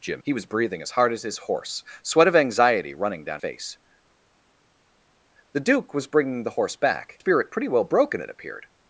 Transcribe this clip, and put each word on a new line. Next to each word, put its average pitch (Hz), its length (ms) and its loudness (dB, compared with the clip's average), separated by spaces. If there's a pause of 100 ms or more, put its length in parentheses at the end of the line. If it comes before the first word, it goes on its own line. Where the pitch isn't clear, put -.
Jim. 73 220 -8
He 143 120 -4
was 101 100 -6
breathing 101 380 -2
as - 80 -10
hard 123 220 2
as 110 100 -8
his 104 160 -8
horse, - 440 -6 (200)
sweat 165 240 6
of 170 100 4
anxiety 117 580 2
running 87 300 -4
down 76 160 -8
face. - 400 -10 (1700)
The 143 80 -2
Duke 240 340 2
was 143 140 -4
bringing 131 360 0
the 107 80 -6
horse 120 260 -2
back, - 420 -2
spirit 156 340 0
pretty 247 180 -4
well 117 160 4
broken, 190 360 2
it 62 100 -10
appeared. - 360 -16 (240)